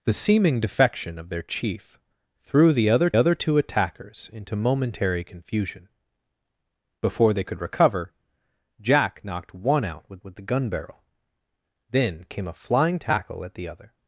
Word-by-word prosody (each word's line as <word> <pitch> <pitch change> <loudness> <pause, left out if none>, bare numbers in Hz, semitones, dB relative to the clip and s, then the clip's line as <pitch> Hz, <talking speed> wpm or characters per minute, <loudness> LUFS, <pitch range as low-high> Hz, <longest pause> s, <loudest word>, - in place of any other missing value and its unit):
The 110 - +1
seeming 185 - +4
defection 85 -6 +1
of 80 +1 -14
their 85 -1 -6
chief - - -6 0.4
threw 160 +3 +5
the 115 -5 +3
other 150 +10 +4
other 170 +1 +5
two 155 -2 0
attackers 100 - -2
into 105 -1 -9
momentary 105 -7 -1
confusion. 90 +1 -7 1.1
Before 115 -2 +3
they 100 -2 -2
could - - -9
recover, - - +2 0.7
Jack - - +2
knocked 90 +1 -9
one 130 +9 +1
out 85 -3 -7
with 95 -1 -16
with 95 -2 -16
the 100 - -16
gun 125 +5 -2
barrel, 95 - -8 0.9
then 110 -10 0
came 100 -3 -7
a 85 - -8
flying 155 - +1
tackle - - -3
at - - -13
the - - -8
other. - - -15
110 Hz, 155 wpm, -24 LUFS, 90-135 Hz, 1.1 s, threw